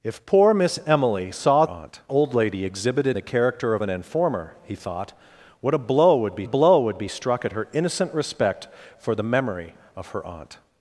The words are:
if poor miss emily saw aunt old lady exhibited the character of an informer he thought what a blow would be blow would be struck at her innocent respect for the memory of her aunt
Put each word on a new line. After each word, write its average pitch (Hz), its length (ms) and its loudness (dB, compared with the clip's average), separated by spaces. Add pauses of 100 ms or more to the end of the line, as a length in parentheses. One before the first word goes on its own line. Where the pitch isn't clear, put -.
if - 220 -8
poor 202 280 6
miss 180 340 0
emily 117 440 2
saw 147 360 4
aunt 85 380 -16
old 139 280 0
lady 101 300 0
exhibited 120 520 -2
the 98 80 -4
character 123 500 0
of 107 100 -2
an 104 100 -4
informer 95 720 -4
he 107 100 -10
thought 95 380 -10 (480)
what 135 140 0
a 151 40 0
blow 143 400 4
would 107 160 -2
be 98 120 -6
blow 147 380 4
would 107 160 -2
be 101 120 -6
struck 120 360 -4
at 104 80 -4
her 107 220 -6
innocent 165 400 -2
respect 123 560 -2 (280)
for - 160 -4
the 107 100 -2
memory 110 500 -2 (220)
of - 140 -14
her 95 160 -8
aunt 85 340 -16 (200)